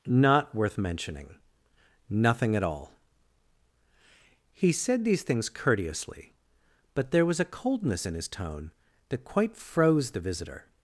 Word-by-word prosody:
"Not 140 +3 +5
worth 105 -1 -1
mentioning. 85 -6 -6 0.7
Nothing 115 +2 +3
at 105 - 0
all." 75 -6 -5 1.6
He 185 -3 +3
said 230 +9 +1
these 200 -7 +2
things 110 -2 -1
courteously, 85 -8 -2 0.6
but 135 -1 -3
there 170 0 +6
was 175 0 0
a 180 - +3
coldness 185 - -2
in 90 -4 -5
his 80 0 -6
tone 80 -4 -10 0.4
that - - -5
quite 215 +2 0
froze 160 - +3
the 105 - -6
visitor. 90 -1 -8
115 Hz, 135 wpm, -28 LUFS, -, 1.6 s, there